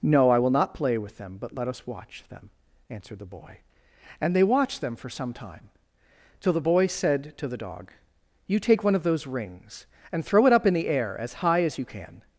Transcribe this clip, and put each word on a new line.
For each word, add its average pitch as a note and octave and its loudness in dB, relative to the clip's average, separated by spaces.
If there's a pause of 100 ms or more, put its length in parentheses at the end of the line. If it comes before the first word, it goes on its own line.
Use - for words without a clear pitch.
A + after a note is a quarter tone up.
'No; C#3+ 6
I B2 6
will B2+ 2
not C#3 0
play B2+ -2
with G#2 -8
them, F#2+ -12
but A#2 -10
let B2 -4
us - -10
watch - -14
them,' G2 -18 (400)
answered G#2+ -12
the G#2 -12
boy, F2+ -18 (600)
and F3 -2
they F#3 6
watched B3+ 2
them A#2 -4
for C3 -12
some B2 -6
time, G#2+ -14 (680)
till F#3 0
the D#3 0
boy F3 4
said D3 -2
to D3+ -6
the A#2+ -6
dog: F#2+ -12 (560)
'You G3+ 0
take A3 4
one G3 4
of E3+ -2
those E3 0
rings G#2+ -10 (260)
and E3 -4
throw A3+ 6
it B3 8
up A#3 4
in F#3+ 4
the E3 0
air A#2+ -2
as - -8
high F3 2
as D#3+ -2
you B2+ -6
can.' F#2+ -14 (160)